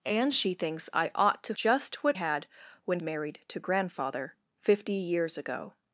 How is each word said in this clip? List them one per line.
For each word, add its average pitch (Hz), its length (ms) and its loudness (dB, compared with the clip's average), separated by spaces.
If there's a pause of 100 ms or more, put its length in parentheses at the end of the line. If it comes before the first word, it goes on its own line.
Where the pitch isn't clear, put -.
And 240 280 2
she 190 200 2
thinks 160 400 -4
I 165 200 2
ought - 300 2
to 226 100 -6
just - 520 0
what 285 140 2
had 160 320 -2 (400)
when 180 140 0
married 151 480 -6
to - 100 -8
grandfather 170 760 -2 (260)
fifty 208 320 2
years 170 440 0
ago. - 380 -6 (200)